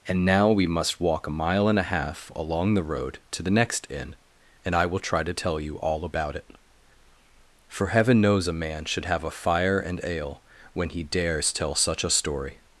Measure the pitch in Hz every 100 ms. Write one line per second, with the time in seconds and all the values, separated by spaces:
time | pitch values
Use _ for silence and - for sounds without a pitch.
0 | - 92 92 95 107 104 87 82 78 -
1 | 85 78 - 78 82 95 104 104 90 90
2 | 73 80 - - 78 82 95 101 76 73
3 | 65 - _ - 85 104 117 - - 71
4 | 64 - _ _ _ _ 95 87 87 92
5 | - 85 80 87 92 78 76 76 80 78
6 | 80 82 76 73 - - _ _ _ _
7 | - _ _ _ _ _ _ - 98 113
8 | 113 117 104 101 90 82 80 78 80 -
9 | 87 85 78 - 90 85 92 98 85 90
10 | - 85 71 71 - - - - 82 85
11 | 78 92 85 80 - - 78 69 - 82
12 | 85 - 80 71 67 - _ _